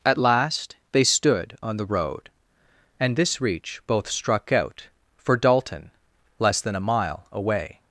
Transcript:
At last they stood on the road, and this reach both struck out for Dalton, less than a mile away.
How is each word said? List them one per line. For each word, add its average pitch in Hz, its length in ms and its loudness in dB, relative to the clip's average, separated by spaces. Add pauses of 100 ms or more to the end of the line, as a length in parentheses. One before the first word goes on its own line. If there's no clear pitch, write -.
At 135 120 4
last 127 600 2 (160)
they 135 120 4
stood - 580 0
on 110 140 -6
the 107 100 -4
road, 90 440 -4 (680)
and 127 180 0
this - 240 -2
reach 98 460 -6
both 107 220 -2
struck - 420 -2
out 98 360 -2 (360)
for 127 140 2
Dalton, 127 540 0 (480)
less 104 220 2
than 104 140 -4
a 95 40 -2
mile 98 520 -2
away. 101 480 -4 (120)